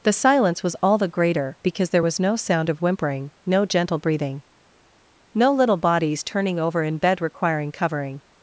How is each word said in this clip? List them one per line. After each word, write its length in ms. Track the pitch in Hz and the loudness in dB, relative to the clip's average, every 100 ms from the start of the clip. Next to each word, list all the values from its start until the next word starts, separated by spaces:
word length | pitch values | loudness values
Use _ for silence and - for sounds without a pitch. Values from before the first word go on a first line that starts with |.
The 100 | 214 | 0
silence 500 | 202 262 277 196 170 | 2 2 4 2 0
was 120 | 175 - | -4 0
all 160 | 185 208 | 0 2
the 100 | 185 | 0
greater 520 | 175 170 165 135 - | 0 0 0 -4 -4
because 300 | 185 - 185 | -4 -2 0
there 100 | 175 | 2
was 220 | 170 160 | 0 0
no 160 | 185 226 | -2 -2
sound 320 | - 165 160 | 0 0 0
of 120 | 156 | 0
whimpering, 520 | 175 190 151 135 139 _ | -2 0 -4 -4 -10 _
no 200 | - 190 | 0 0
gentle 340 | 202 180 175 160 | 2 0 0 -2
breathing, 440 | 160 151 139 135 _ _ _ _ _ _ _ _ _ | 0 -2 -4 -8 _ _ _ _ _ _ _ _ _
no 180 | 214 254 | 2 2
little 240 | 277 247 185 | 4 2 2
bodies 460 | 170 170 160 151 | 2 2 0 -2
turning 360 | - 202 196 175 | -4 -2 -2 0
over 240 | 160 170 | -2 0
in 160 | 156 156 | -2 0
bed 220 | 180 185 | 0 0
requiring 500 | 160 - 175 156 147 | -4 -2 -2 0 -4
covering. 500 | - 170 151 139 139 _ _ | -4 -4 -2 -6 -10 _ _